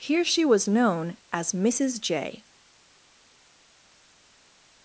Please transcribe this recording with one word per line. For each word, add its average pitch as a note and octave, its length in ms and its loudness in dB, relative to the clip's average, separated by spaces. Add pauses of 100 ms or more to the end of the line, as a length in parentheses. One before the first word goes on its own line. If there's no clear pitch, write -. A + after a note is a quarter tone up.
Here E4 220 0
she E4 220 2
was A3+ 220 4
known F#3+ 500 0 (140)
as E3+ 220 -4
Missus A#3 460 -2
J. - 460 -6 (2500)